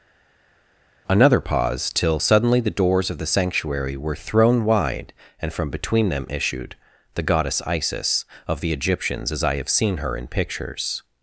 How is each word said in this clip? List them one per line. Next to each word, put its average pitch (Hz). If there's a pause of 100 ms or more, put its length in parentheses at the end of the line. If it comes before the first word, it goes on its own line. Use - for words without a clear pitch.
(1080)
Another 110
pause 62
till 80
suddenly 120
the 110
doors 92
of 82
the 80
sanctuary 71
were 73
thrown 113
wide 78 (300)
and 80
from 78
between 107
them 69
issued, 67 (380)
the -
goddess 78
Isis - (240)
of 80
the 82
Egyptians 69
as 78
I 71
have 67
seen 101
her 69
in 60
pictures! - (200)